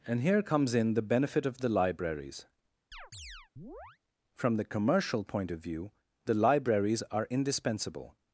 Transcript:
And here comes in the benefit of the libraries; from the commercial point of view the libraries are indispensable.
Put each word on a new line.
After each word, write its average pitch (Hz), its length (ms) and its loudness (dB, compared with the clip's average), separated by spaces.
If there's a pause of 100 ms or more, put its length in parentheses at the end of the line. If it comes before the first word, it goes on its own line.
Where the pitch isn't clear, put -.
And 120 140 0
here 196 200 4
comes 147 320 2
in 113 220 4
the 113 80 2
benefit 131 420 2
of 123 140 -4
the 127 100 0
libraries; 85 800 -2 (1900)
from 117 220 0
the 104 80 -2
commercial 113 600 0
point 95 260 -4
of 85 80 -6
view 85 320 -8 (360)
the 117 80 2
libraries 110 760 4
are 110 200 -2
indispensable. 117 840 -4 (180)